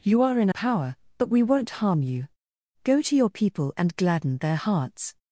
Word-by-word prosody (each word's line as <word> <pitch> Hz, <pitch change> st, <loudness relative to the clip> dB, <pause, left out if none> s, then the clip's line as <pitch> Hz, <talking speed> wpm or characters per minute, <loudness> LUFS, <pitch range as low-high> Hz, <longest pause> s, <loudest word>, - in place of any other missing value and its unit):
You 225 Hz, +4 st, +4 dB
are 255 Hz, -2 st, +2 dB
in 210 Hz, -4 st, +3 dB
power, 185 Hz, -, -1 dB, 0.2 s
but 250 Hz, -2 st, 0 dB
we 240 Hz, +1 st, +4 dB
won't 250 Hz, -2 st, 0 dB
harm 190 Hz, -7 st, +2 dB
you. 130 Hz, 0 st, -4 dB, 0.6 s
Go 275 Hz, +3 st, +4 dB
to 290 Hz, -, 0 dB
your 250 Hz, -5 st, +5 dB
people 180 Hz, -8 st, -2 dB
and 175 Hz, -1 st, 0 dB
gladden 165 Hz, -8 st, 0 dB
their 155 Hz, +2 st, -1 dB
hearts. 160 Hz, -6 st, -3 dB
200 Hz, 190 wpm, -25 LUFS, 155-240 Hz, 0.6 s, your